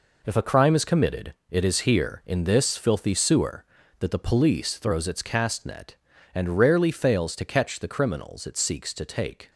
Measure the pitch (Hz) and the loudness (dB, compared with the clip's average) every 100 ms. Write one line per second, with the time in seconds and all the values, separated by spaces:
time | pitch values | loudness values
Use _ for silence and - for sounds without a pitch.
0 | _ _ - 113 - 135 143 156 - 170 | _ _ -2 -2 2 4 6 4 2 2
1 | 90 - - - _ 90 92 87 - 107 | 2 -2 -12 -16 _ 0 2 2 2 2
2 | 73 - - 90 85 113 - - 120 104 | 0 -8 -4 -2 2 2 2 0 0 2
3 | 104 95 - 156 67 - _ _ _ _ | 0 -2 2 2 2 -6 _ _ _ _
4 | 90 92 - 123 160 85 - - 110 82 | -4 -2 0 2 4 2 -4 -4 -2 -2
5 | 82 - - 113 117 - - - - _ | -2 -6 -4 -2 -2 -4 -10 -14 -18 _
6 | _ _ - 90 90 87 123 175 170 - | _ _ -10 -4 -2 4 4 4 2 0
7 | 135 98 82 - - 139 123 - - - | 0 0 -2 -6 -2 -2 -2 -6 -8 -2
8 | 139 76 - - - - - 73 - - | -2 -2 -8 -14 -10 -6 -4 -4 -8 -10
9 | - - 82 - - | -8 -6 -6 -8 -20